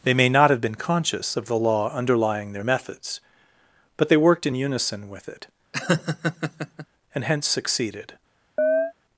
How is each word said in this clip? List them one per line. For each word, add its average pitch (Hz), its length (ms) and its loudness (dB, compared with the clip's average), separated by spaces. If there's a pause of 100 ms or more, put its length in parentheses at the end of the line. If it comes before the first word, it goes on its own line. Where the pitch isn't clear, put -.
They 127 100 2
may 127 160 6
not 139 200 6
have 127 120 4
been 113 140 -2
conscious - 640 -2
of 117 80 -4
the 117 140 0
law 110 340 2
underlying 110 600 0
their 101 100 -8
methods, - 580 -4 (800)
but 151 100 2
they 156 100 6
worked 165 280 4
in 135 100 -2
unison 127 560 -4
with 98 180 -16
it, - 200 -16 (1700)
and 127 120 -4
hence 147 220 -2
succeeded. 107 720 -4 (1000)